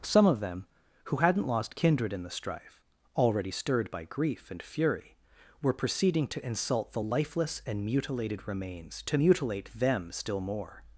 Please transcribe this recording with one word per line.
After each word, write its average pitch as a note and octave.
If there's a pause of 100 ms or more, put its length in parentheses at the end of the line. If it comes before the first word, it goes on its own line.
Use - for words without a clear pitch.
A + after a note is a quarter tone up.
Some G#3
of D3
them F#2+ (400)
who C#3
hadn't F3+
lost A2+
kindred A#2+
in F#2
the F2
strife, - (340)
already G#2+
stirred A#2
by E2+
grief C#3+
and F2+
fury, D3 (440)
were C3+
proceeding D#3+
to -
insult A#2
the A#2
lifeless D3
and G#2
mutilated A2+
remains F#2
to C#3+
mutilate C#3
them A2
still G2+
more! F#2+ (140)